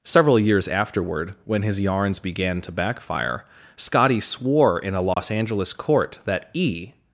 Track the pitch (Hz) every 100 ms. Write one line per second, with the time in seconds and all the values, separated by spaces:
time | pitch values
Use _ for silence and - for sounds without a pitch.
0 | - 170 151 117 107 101 - 95 104 104
1 | 87 80 87 101 - 107 104 101 98 95
2 | 98 95 92 87 92 90 - 85 95 127
3 | - 76 60 62 - - - - - 131
4 | 131 113 - - 127 147 127 87 95 95
5 | 92 90 - 107 110 104 92 - - 147
6 | 73 - - 92 - 165 170 82 95 _
7 | _